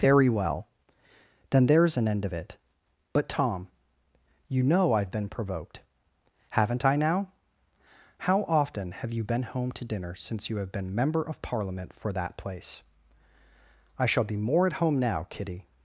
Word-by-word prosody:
"Very 135 -1 +8
well. 105 -5 -1 0.8
Then 130 -2 +7
there's 165 +2 +6
an 120 -3 +2
end 105 -1 0
of 95 - -4
it." 85 -2 -7 0.6
"But - - +2
Tom; 90 0 -1 0.8
you 130 -1 +1
know 175 0 +5
I've 100 -3 +1
been 105 -2 -3
provoked. 100 -3 -7 0.7
Haven't 120 +5 +1
I 135 +1 +6
now? 175 +6 +1 0.9
How 195 +2 +3
often 145 - 0
have 115 +4 -7
you 115 -1 -2
been 120 +3 -1
home 125 +1 -4
to 125 - -8
dinner 90 -6 -5
since 110 +3 -3
you 110 - -2
have 100 -2 -4
been 95 -1 -5
member 150 +8 +2
of 155 -1 -7
parliament 95 -6 -5
for 105 - -5
that 95 -2 -4
place?" 95 -3 -7 1.2
"I - - +2
shall 115 - +4
be 105 - -4
more 140 - +3
at 185 - +1
home 150 -5 +3
now, 110 -11 0
Kitty." 95 -2 -8
115 Hz, 165 wpm, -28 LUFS, 100-140 Hz, 1.2 s, Very